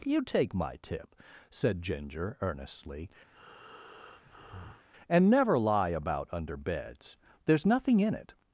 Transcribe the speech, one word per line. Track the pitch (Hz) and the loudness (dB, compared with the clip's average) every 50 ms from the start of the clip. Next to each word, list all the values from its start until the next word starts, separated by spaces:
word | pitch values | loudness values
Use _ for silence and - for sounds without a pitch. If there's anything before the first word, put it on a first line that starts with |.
| - | -2
"You | 277 294 320 269 | 0 -2 -2 -2
take | - - 202 139 - - | 0 0 0 0 0 0
my | 92 80 67 65 | -2 -2 -4 -6
tip," | - - - - - - _ _ _ - - - - - _ | -12 -10 -8 -8 -8 -8 _ _ _ -20 -20 -20 -20 -20 _
said | - - - 120 98 87 | -6 -2 0 0 0 -2
Ginger, | 85 90 82 71 73 71 71 78 87 104 - _ | -4 -4 -4 -4 -6 -10 -6 -6 -6 -6 -6 _
earnestly, | 98 92 80 69 67 - - - - 71 71 73 85 - _ - - _ _ - - - - - - - - - - - - - - - - - _ - - - - - - 92 87 - - _ _ _ _ - - | -4 -4 -4 -6 -10 -14 -14 -14 -14 -12 -12 -12 -12 -14 _ -20 -20 _ _ -20 -20 -20 -20 -20 -20 -20 -20 -20 -20 -20 -20 -20 -20 -20 -20 -20 _ -20 -20 -20 -20 -16 -16 -16 -16 -16 -18 _ _ _ _ -20 -4
"and | - 170 175 185 196 | 2 4 6 6 6
never | 240 277 269 233 175 | 6 4 4 4 2
lie | 123 110 107 104 104 92 87 | 2 4 4 4 2 2 2
about | 85 80 76 82 78 71 69 _ | 0 -2 -2 -2 -2 -2 -4 _
under | - 85 82 73 71 | -6 -6 -6 -6 -8
beds. | 69 71 92 87 73 57 55 - _ - - - _ _ - - _ _ | -6 -4 -4 -4 -4 -6 -10 -14 _ -18 -18 -18 _ _ -20 -20 _ _
There's | - 156 151 - | 2 2 4 6
nothing | 190 233 262 - 277 240 196 | 4 2 4 4 4 4 4
in | 180 - 135 | 4 2 -2
it." | - - - - _ _ _ | -4 -10 -18 -20 _ _ _